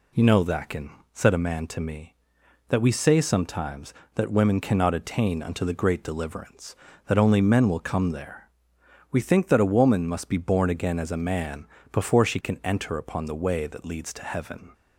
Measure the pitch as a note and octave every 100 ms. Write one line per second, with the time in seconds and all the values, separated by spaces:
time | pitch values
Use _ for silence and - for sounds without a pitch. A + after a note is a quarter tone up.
0 | _ - A2+ G#2+ E2+ D#2 - - D2 -
1 | _ - A2 F2 F2 D#2+ D#2+ - D#2+ D2+
2 | D#2+ _ _ _ _ _ _ A#2 A#2+ A#2
3 | - D#3 D3+ F#2+ E2+ - D2+ C#2+ D2 -
4 | _ - G#2+ G#2 G#2+ G2 - G2 F2+ E2
5 | - - G#2+ E2 D#2 E2 F2+ E2+ G2 F2
6 | - D#2+ D#2+ - - _ - - - -
7 | - G2+ G#2+ G#2 G2 A#2+ A#2 E2 - F#2+
8 | F#2 D2 - - _ _ _ _ _ _
9 | _ C3 - F#3 F#3 B2+ G2 G#2 C3+ G2
10 | E2+ E2+ - F#2 E2+ F#2 F#2 E2+ F2+ E2+
11 | D#2+ E2+ E2+ F#2 D#2 C#2+ - - _ -
12 | - A#2+ A2 F#2+ - F#2 - G2 - D#2
13 | - - D#2 D#2 F2+ E2+ D2+ - E2 E2
14 | D#2 - - F2 D#2+ - - _ _